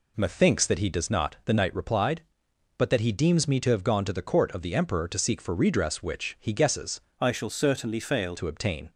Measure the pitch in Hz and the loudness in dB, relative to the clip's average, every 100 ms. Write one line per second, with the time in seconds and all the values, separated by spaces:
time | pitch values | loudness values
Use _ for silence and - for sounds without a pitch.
0 | _ - 95 - 185 110 - 90 98 85 | _ -2 -2 4 4 4 0 0 0 -2
1 | - 104 76 - - 110 95 92 - 110 | 0 0 -2 -4 0 2 2 -2 -2 0
2 | 110 165 _ _ _ _ _ - 123 127 | 0 -2 _ _ _ _ _ -2 0 2
3 | 117 101 160 175 147 131 123 110 92 104 | 0 2 4 4 2 0 2 2 2 0
4 | 98 92 - 175 110 92 87 107 175 87 | 0 -4 0 2 2 -2 -4 -2 0 -2
5 | 87 101 - 110 - 87 190 101 78 - | -2 -2 -2 -2 -4 0 2 2 0 -4
6 | 85 - - - - 107 151 - - - | -6 -6 -10 -6 -6 2 2 0 -6 -12
7 | _ _ 127 120 110 - 147 131 117 110 | _ _ -2 -2 -6 0 0 0 -2 -6
8 | - 135 90 87 85 78 104 76 - | -2 -2 -2 -4 -6 -4 -4 -4 -10